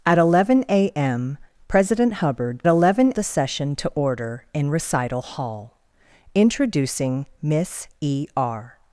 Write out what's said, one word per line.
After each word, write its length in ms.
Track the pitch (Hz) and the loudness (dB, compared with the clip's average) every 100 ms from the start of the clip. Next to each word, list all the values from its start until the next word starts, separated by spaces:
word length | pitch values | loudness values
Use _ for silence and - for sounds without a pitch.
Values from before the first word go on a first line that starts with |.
At 140 | - 170 | 4 4
eleven 480 | 170 175 196 262 - | 6 4 4 2 2
a 220 | 196 196 | 0 2
m 420 | 147 135 123 127 143 - _ - | 0 -2 -2 -4 -8 -16 _ 0
President 480 | 196 190 226 240 | 2 2 2 0
Hubbard 500 | 202 156 123 120 123 170 | 0 -2 -2 -6 0 2
eleven 480 | 170 175 202 262 | 4 4 4 2
the 80 | 233 | 0
session 520 | 202 - 135 - 143 | -4 -2 -2 -2 -4
to 160 | 143 139 - | -4 -4 -2
order 480 | 139 120 117 120 _ | -2 -2 -6 -10 _
in 160 | 151 143 | -4 -2
Recital 520 | 160 - 139 123 123 | -2 -2 -2 -2 -6
hall, 520 | - - 123 107 107 _ _ _ _ _ - | -8 -8 -8 -8 -14 _ _ _ _ _ -2
introducing 920 | 196 220 - 269 156 135 - 135 131 139 _ | 4 4 4 -2 0 -2 -2 -2 -4 -6 _
Miss 460 | 151 156 180 - - _ | -2 0 -2 -8 -16 _
E 280 | 147 139 147 - | -4 -4 -4 -4
R 420 | 123 110 117 _ _ | -4 -6 -12 _ _